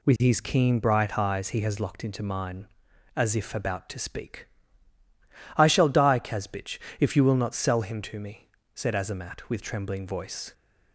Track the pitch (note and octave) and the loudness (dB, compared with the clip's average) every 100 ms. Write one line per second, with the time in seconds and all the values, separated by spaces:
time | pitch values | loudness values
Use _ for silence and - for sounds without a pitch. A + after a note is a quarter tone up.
0 | - A#2+ B2 A#2 - C3 B2 A#2+ A2+ G#2+ | 4 4 4 2 0 2 4 2 4 2
1 | G#2+ - G2+ G2 F#2+ A#2 G#2+ G2+ G2+ - | 2 0 -2 -2 -2 -2 -2 -2 -6 -6
2 | A2 - G2+ F#2+ F#2 F#2 G2+ _ _ _ | -8 -6 -4 -4 -6 -8 -14 _ _ _
3 | _ - A2+ G#2+ - G#2+ F#2+ F#2 - C3 | _ -2 0 -2 -4 -6 -6 -6 -10 -12
4 | - - - - - _ _ _ _ _ | -10 -10 -12 -18 -20 _ _ _ _ _
5 | _ _ _ - - - D#3 - D#3 D3 | _ _ _ -20 -6 4 6 6 4 6
6 | C#3+ B2 - G#2+ G2 G2 - - - - | 4 4 -2 -8 -6 -12 -12 -14 -16 -2
7 | C#3+ D3 C3+ C3 A#2 - - A#2+ G2 A2 | 2 4 6 4 0 -2 0 0 0 -8
8 | - G#2+ G#2 - _ _ _ - B2 G#2 | -8 -10 -12 -14 _ _ _ -4 -2 -2
9 | G2 F#2+ F2 - - A2 - G#2+ G2 F#2+ | -2 -6 -8 -14 -6 -6 -4 -6 -4 -6
10 | F#2 F#2 F2+ - - _ _ _ _ | -4 -6 -6 -12 -14 _ _ _ _